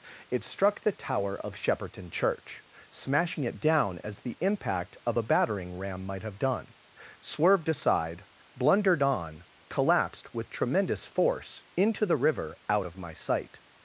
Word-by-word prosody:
It - - 0
struck 205 +1 +2
the 210 - +1
tower 100 -8 -2
of - - -7
Shepperton 90 -2 -2
Church, - - -2 0.3
smashing 145 +1 0
it 120 - -3
down 150 - +3
as 105 +3 -8
the 120 - -6
impact 155 - -1
of 120 0 0
a 120 - +2
battering 95 -5 +1
ram 95 0 -6
might 95 -1 -5
have 105 -3 -7
done, 130 0 -2 0.4
swerved 170 0 +3
aside, 85 - +1 0.3
blundered 190 -6 +4
on 85 - 0 0.3
collapsed - - +2
with - - -5
tremendous - - 0
force - - 0
into 210 +3 +3
the 175 - +3
river 150 +3 0
out 105 -3 +3
of 90 +1 -9
my 85 -3 -8
sight. - - -3
120 Hz, 150 wpm, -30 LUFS, -, 0.4 s, blundered